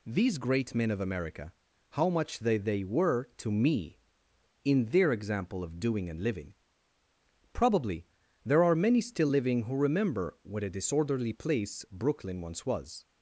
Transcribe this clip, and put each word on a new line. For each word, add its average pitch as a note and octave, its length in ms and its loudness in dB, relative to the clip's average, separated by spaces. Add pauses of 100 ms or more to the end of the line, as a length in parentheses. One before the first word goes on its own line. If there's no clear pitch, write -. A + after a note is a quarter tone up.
These E3+ 340 0
great B2+ 340 0
men A#2 160 2
of G#2 100 -2
America, F2 540 -4 (380)
how E3 180 0
much E3 300 -2
they A2+ 200 2
they G2+ 280 -2
were C3 420 0 (120)
to A2 120 -4
me, G#2+ 480 0 (640)
in C#3 220 4
their D#3+ 260 4
example G2+ 500 -2
of E2+ 160 -6
doing G#2 320 0
and E2 140 -6
living! G2 320 -4 (1000)
Probably C3 540 0 (380)
there D3 180 4
are F3 120 6
many A3 260 4
still - 280 0
living B2+ 400 2
who C3 100 -4
remember C#3 680 0
what G2+ 220 -6
a G2 80 -4
disorderly B2+ 640 -2
place B2+ 580 -4
Brooklyn F#2+ 500 -4
once E2+ 240 -10
was. E2 400 -6 (160)